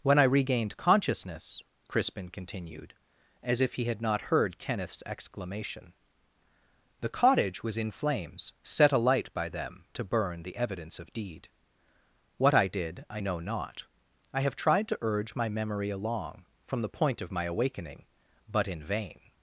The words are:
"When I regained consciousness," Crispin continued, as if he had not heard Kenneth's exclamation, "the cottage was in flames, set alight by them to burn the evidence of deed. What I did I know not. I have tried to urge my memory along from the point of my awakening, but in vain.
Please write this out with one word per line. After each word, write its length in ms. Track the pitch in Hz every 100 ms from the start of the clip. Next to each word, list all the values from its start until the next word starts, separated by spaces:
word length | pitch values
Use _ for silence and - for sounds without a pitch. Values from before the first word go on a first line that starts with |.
"When 140 | 135 147
I 60 |
regained 540 | 131 139 131 123 107 -
consciousness," 840 | - 202 - 113 95 82 - - _ _ _
Crispin 420 | 117 - - 87
continued, 680 | - 90 95 82 78 - - _ _ _ _
as 180 | - 120
if 140 | 127
he 100 | -
had 160 | 117 107
not 280 | 110 107 -
heard 280 | 156 104 -
Kenneth's 460 | - 113 90 -
exclamation, 880 | - 104 - - 90 104 110 - - _ _ _ _ _ _ _ _ _ _ _
"the 80 | 117
cottage 520 | - 247 226 101 90
was 160 | 113 104
in 140 | 110
flames, 600 | - 147 127 82 82 - _
set 280 | - - 147
alight 400 | 139 117 131 -
by 120 | - 85
them 380 | 82 - - _
to 100 | -
burn 380 | 101 117 95 85
the 160 | 87 98
evidence 400 | 120 90 82 -
of 160 | 85
deed. 360 | 113 98 80 - _ _ _ _ _ _ _ _ _
What 180 | 135
I 120 | 139 95
did 380 | 98 82 92 -
I 100 | 110
know 220 | 98 87
not. 420 | 85 110 - - - _ _ _ _
I 80 | 131
have 160 | 139
tried 320 | - - 170 220
to 120 | -
urge 340 | 113 107 110
my 140 | - 113
memory 400 | 107 107 104 101
along 560 | 98 107 113 78 87 _ _
from 160 | - 123
the 80 | 110
point 320 | - 151 -
of 100 | 92
my 120 | 90
awakening, 600 | 87 87 135 - 82 - - _ _ _ -
but 220 | 104 98
in 120 | 85
vain. 380 | 76 104 95 - _ _